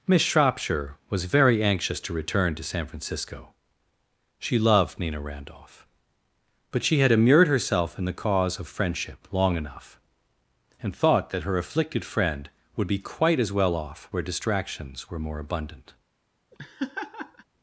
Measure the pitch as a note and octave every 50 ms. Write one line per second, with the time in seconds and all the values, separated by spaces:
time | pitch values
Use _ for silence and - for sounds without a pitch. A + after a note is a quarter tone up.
0 | _ - F#3 E3+ - - - D#3+ D3 C3 - - - - E2+ D2 C#2+ C2+ - _
1 | _ _ G#2+ F#2 E2+ F2+ - C#3+ C#3 B2+ A#2 G#2+ G#2+ G#2 G2 F2 - - - -
2 | - - F2 D#2+ D#2 - - G2+ F#2 F2 D#2+ D2+ D#2+ - - F2 D#2 C#2+ - D2+
3 | - - F2+ E2 - - - C#2 D#2 - _ _ _ _ _ _ _ _ _ _
4 | _ _ _ _ _ _ _ _ - - C3 A2+ G#2+ A2+ A2 G2+ F2+ - - -
5 | F2 E2 D2+ D2+ D2 D2 D2 D2 C#2+ - - - - - - - - _ _ _
6 | _ _ _ _ _ _ _ _ _ _ _ _ _ _ - B2 - - D#3+ C#3+
7 | C3+ B2 A#2 A2 A2+ B2 C#3 D#3+ F3+ D3+ C#3+ B2 - - G#2+ F2+ F2 E2 - -
8 | F#2 F2+ F2+ - - A2 G2 F#2+ F#2 F2+ - - E2 - - - G2+ F2+ E2 -
9 | - - - _ _ - - F#2 F#2+ F#2 F2 E2 D2+ C#2 - - - - - _
10 | _ _ _ _ _ _ _ _ _ _ _ _ _ _ _ _ - G#2 F#2 -
11 | - D#3+ C3+ G2 F2+ - - F#2 D#2 F#2+ F#2+ F2+ E2 - - D#3 D#3 D#3 - A2+
12 | - - - A#2 G2 E2 D#2 C#2+ C#2+ - _ _ _ _ _ - G#2 F2+ G2+ G2
13 | - - - - D#3+ E3 E3+ C3 A#2 F#2 G2 G2+ F#2+ F#2 E2+ E2 D#2 D2 D2+ -
14 | - - - F2+ D#2+ - F2 - - A2+ G#2 G2 F#2 - - - D#2 C2+ C2+ -
15 | - - F2+ D#2+ D#2 D#2 D2+ D2+ D2 C#2+ F2 D#2+ D#2 D2 C#2 C2+ _ - _ _
16 | _ _ _ _ _ _ _ _ _ _ _ _ - - - - C#4 - - G4
17 | - - - A#4 - - _ - _ _ _ _